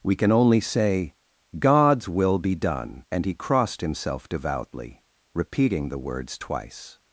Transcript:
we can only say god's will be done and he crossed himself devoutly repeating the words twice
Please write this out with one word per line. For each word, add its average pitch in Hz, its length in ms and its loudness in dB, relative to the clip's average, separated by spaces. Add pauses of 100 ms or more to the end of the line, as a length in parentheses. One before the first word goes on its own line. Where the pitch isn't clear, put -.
we 98 120 2
can 104 160 4
only 117 280 6
say 98 540 0 (440)
god's 143 520 4
will 92 300 2
be 95 160 0
done 65 560 -4
and 87 140 -2
he 95 80 -2
crossed 123 480 -2
himself 76 480 -6
devoutly 62 760 -8 (300)
repeating 85 560 0
the 69 100 -6
words 64 400 -8
twice - 600 -10 (140)